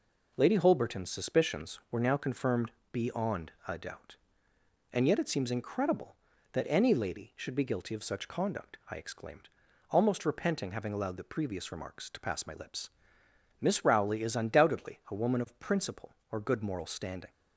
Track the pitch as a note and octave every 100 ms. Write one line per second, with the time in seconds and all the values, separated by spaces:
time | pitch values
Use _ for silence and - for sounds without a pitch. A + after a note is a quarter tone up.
0 | _ _ _ - D3+ G#3 F3+ D#3+ A#2 G2
1 | F#2 - - D#3 D#3+ D2+ D#2 - _ A#2
2 | B2 C#3 C#3 A#2+ C3 A#2+ A#2 _ _ B2
3 | A#2 A#2 A2+ F#2+ D#2+ _ - E2+ F2+ E2+
4 | - - _ _ _ _ _ _ _ B2
5 | C3+ G#3+ - D3 B2 B2 - - C#4+ -
6 | - - _ _ _ B2+ A#2 D#3 B3 D#3
7 | G2 E2+ G2 - - C3 B2+ G2 - G#2+
8 | - G2+ - - G3 C3+ - - - E2
9 | - - - - - _ _ _ _ E3
10 | G#3+ F#3+ D#3 - - - F#2+ A2 G#2+ G#2
11 | F#2+ F#2 F2 - D3 F#2 - E2+ D2 -
12 | - - - D#2 - D#2 - - - _
13 | _ _ _ _ _ _ C#3 G3+ D3+ A2
14 | G2+ A2 A2+ A#2 A2+ D3+ D#3+ B2 - -
15 | - G2+ A#2+ B2+ A#2+ _ - G2+ - -
16 | - _ _ A2 G#2 A#2+ G#2 F2+ - -
17 | G2 F#2 - _ _